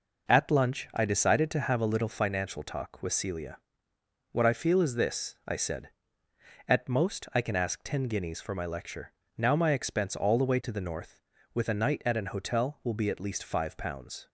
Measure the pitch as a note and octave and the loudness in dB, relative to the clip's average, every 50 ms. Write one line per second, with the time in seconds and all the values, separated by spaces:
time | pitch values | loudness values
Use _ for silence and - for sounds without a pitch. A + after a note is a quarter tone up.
0 | _ _ _ _ _ - A#2 C#3 - - D#3 C#3 C3 A#2+ C3+ - - - - - | _ _ _ _ _ 6 6 6 6 4 4 4 4 2 0 -4 -10 -6 0 0
1 | A2 G#2 G#2 - - G2 G2 A2+ - D3+ - D3+ - - B2+ A#2 A2+ A2 G#2+ A2 | 2 2 2 2 4 4 4 4 4 0 0 -2 0 0 0 2 2 2 2 2
2 | A2+ G#2+ - - A2 G2+ G2 G2 G2 F#2+ - D2 D#2 - - C#2+ C2 - - - | 0 -2 0 0 0 0 2 -2 -2 -2 -6 -10 -8 -6 -6 -6 -6 -8 -10 -6
3 | - - - - - G2 F2 D#2+ D2 B1+ - - _ _ _ _ _ _ _ _ | -4 -4 -2 -2 -2 -4 -4 -4 -6 -8 -12 -16 _ _ _ _ _ _ _ _
4 | _ _ _ _ _ _ - A#2 A#2 A#2 A#2 - - E3 F3 F#3+ F3 C#3 A#2+ A#2 | _ _ _ _ _ _ 0 4 4 4 2 2 2 2 4 4 4 2 2 0
5 | G#2 C#2 - - - - - _ _ - - - - - D#2 C2 A#1+ - _ _ | 0 0 0 -6 -8 -10 -12 _ _ -8 -4 -4 -4 -4 -4 -6 -8 -14 _ _
6 | _ _ _ _ _ _ _ _ _ - - - - - D#3 - - - B2 B2+ | _ _ _ _ _ _ _ _ _ -20 -20 -20 -2 -2 -2 0 0 0 0 0
7 | E3 G#3 - - - - - B2 A#2 - G#2 F#2 F2+ F2+ - - _ - D3 C#3 | 0 0 -2 -8 -14 -2 -2 0 0 2 0 0 0 0 -4 -8 _ -4 -2 -2
8 | C3 A#2+ G#2+ G2+ F2+ E2 D#2+ - - - G2+ F#2+ F2 E2+ E2+ E2+ - - - E2 | -2 0 -2 -2 -2 -4 -8 -8 -8 -6 -6 -4 -4 -4 -6 -6 -8 -8 -10 -10
9 | D2 - _ _ _ _ _ - A#2 A#2+ C#3 D#3+ E3+ D#3+ D3 B2+ - - _ A2 | -12 -12 _ _ _ _ _ 0 2 2 2 2 2 2 2 0 -2 -4 _ -2
10 | G2+ F#2+ - - - G#2 A2+ B2 C3 B2+ B2+ B2+ - - G#2 G#2 F#2 F2 E2 E2 | -2 -2 -4 -2 2 2 4 4 4 2 2 0 0 -2 -4 -4 -4 -4 -4 -6
11 | - - - _ _ _ _ _ _ _ _ A#2+ A2 - A2 G#2 A2 C3 D3+ - | -8 -10 -20 _ _ _ _ _ _ _ _ -2 0 0 0 0 0 0 0 0
12 | - A#2+ A#2 A2+ G2+ F#2+ - G2 - - - A#2 B2 C#3+ D3 _ _ A#2+ A2 G#2+ | 0 0 0 0 -2 -2 -4 -6 -4 0 0 0 0 0 -4 _ _ -4 0 0
13 | G#2+ G2+ F#2+ - F#2 G2+ F#2+ - - - - F2 E2 D#2 - - - F2 C#2+ C2+ | 0 0 0 -2 -4 -6 -4 -6 -6 -2 -2 -2 -2 -2 -6 -6 -6 -6 -6 -6
14 | B1 B1 - - - _ | -10 -12 -14 -14 -14 _